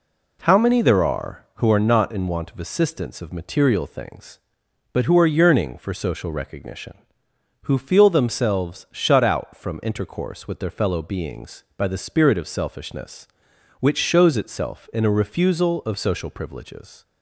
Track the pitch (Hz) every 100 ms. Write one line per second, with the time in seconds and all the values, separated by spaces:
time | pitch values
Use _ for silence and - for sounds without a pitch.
0 | _ _ _ _ - 196 240 247 165 98
1 | 78 52 50 - _ - 113 104 107 117
2 | 98 101 92 85 82 - 85 - 165 -
3 | 73 - 80 85 - 147 143 98 71 -
4 | 50 50 - - _ _ _ _ _ 127
5 | 120 175 165 151 175 131 69 60 - 92
6 | 92 87 87 76 69 73 64 - - -
7 | _ _ _ _ _ _ - 135 - 185
8 | 208 165 120 - 117 98 87 87 - -
9 | - 135 117 76 - - 95 80 113 -
10 | 92 - 60 - - 90 90 - 101 87
11 | 80 95 78 57 57 - _ - 98 95
12 | - 160 151 95 78 - 78 - - 71
13 | - - - _ _ _ _ _ 135 147
14 | - 170 175 123 - - 69 50 - 113
15 | 110 104 101 - 180 165 175 170 - 98
16 | 104 87 78 - 73 64 - - - -
17 | _ _